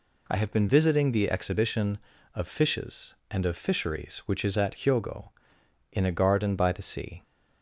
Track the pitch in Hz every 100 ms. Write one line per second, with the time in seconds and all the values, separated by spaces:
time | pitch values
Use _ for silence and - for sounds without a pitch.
0 | _ _ _ 95 107 110 101 143 160 147
1 | 143 117 101 90 - 95 113 - 104 101
2 | - _ _ - 98 - 151 - - -
3 | - _ _ 98 87 85 - 190 82 78
4 | - - - 98 104 104 101 - 139 127
5 | - - - _ _ _ _ _ _ 107
6 | 92 87 95 98 101 95 90 87 - -
7 | - 90 _ _ _ _